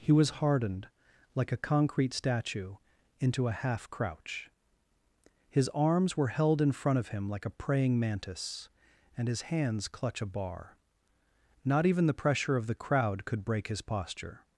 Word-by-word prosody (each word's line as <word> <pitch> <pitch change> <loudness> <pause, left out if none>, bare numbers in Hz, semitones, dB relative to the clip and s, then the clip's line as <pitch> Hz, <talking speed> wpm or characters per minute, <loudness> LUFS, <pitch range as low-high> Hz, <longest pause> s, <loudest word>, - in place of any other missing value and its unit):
He 155 - +4
was 150 -1 +6
hardened, 115 -11 +1 0.5
like 130 -2 0
a 125 - 0
concrete 145 -1 +2
statue, 110 -7 -2 0.4
into 130 -1 +2
a - - 0
half 120 -1 -3
crouch. - - -6 1.0
His 135 -2 +2
arms 170 +5 +3
were 145 -4 +3
held 155 +3 +3
in 145 -2 +5
front 135 +1 +1
of 115 -6 -2
him 100 -2 -5
like 100 -1 -6
a - - -4
praying 135 -4 +2
mantis', 100 -6 -4 0.5
and 120 -1 -2
his 120 -3 -1
hands 125 -12 -1
clutch 125 -4 -5
a 115 - -4
bar. 95 -2 -8 0.9
Not 140 +5 +3
even 180 -2 +5
the 150 - +3
pressure 145 -1 +2
of 115 -3 -1
the 115 - -2
crowd 105 -8 0
could 115 -5 -4
break 110 0 -2
his 110 -3 -4
posture. 100 -6 -7
125 Hz, 165 wpm, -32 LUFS, 110-145 Hz, 1.0 s, was